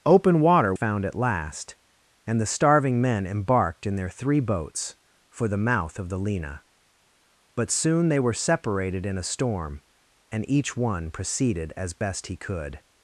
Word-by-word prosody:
Open 180 0 +7
water 165 - +6
found 105 0 -1
at 95 - -4
last, 90 -12 -3 0.5
and 115 +1 0
the 110 - -1
starving 140 -1 +4
men 120 -6 +1
embarked 105 -1 +1
in 100 -2 -2
their 95 -1 -5
three 140 +9 0
boats 110 - -3 0.3
for 115 - -3
the 100 - -2
mouth 105 -6 0
of 95 -3 -7
the 95 0 -5
Lena; 85 -8 -5 0.9
but - - -1
soon 165 +1 +3
they 145 -3 +3
were 120 -3 +2
separated 100 - -1
in 95 -2 -4
a 90 - -5
storm, 85 - -3 0.5
and 110 -1 -5
each 140 0 +1
one 105 -10 -2
proceeded 90 - -2
as 90 -2 -6
best 95 -2 -5
he - - -8
could. - - -8
105 Hz, 165 wpm, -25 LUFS, 95-130 Hz, 0.9 s, Open